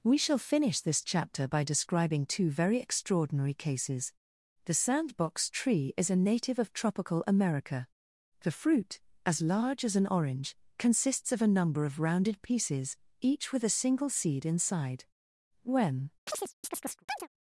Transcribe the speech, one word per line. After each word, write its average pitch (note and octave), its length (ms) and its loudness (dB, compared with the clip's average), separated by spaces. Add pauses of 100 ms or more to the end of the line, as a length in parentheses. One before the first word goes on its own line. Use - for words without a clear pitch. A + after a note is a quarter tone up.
We B3+ 140 4
shall D4 220 2
finish D4 400 0
this - 240 0
chapter D3 440 -2
by D3 200 0
describing D#3 600 0
two E3 260 0
very F3 280 2
extraordinary D3 760 0
cases. C3 600 -4 (500)
The E3 120 -2
Sandbox B3+ 760 -2
tree D#3 460 0
is F3 120 0
a F#3+ 60 2
native A3 420 2
of A#3 160 -2
tropical F#3 540 -2
America. D#3+ 640 0 (540)
The E3+ 100 0
fruit, - 480 0 (260)
as E3 140 0
large A3 420 0
as G3+ 140 0
an G3 100 4
orange, C#3 480 -2 (220)
consists - 560 2
of A3+ 100 0
a G#3 100 6
number D#3+ 320 2
of C#3+ 140 -4
rounded F3+ 440 0
pieces, C#3+ 540 -2 (240)
each C4+ 300 0
with A#3+ 140 0
a G3+ 120 0
single C4 320 0
seed C#3 360 -2
inside. D#3+ 600 -2 (600)
When D#3 460 0 (1300)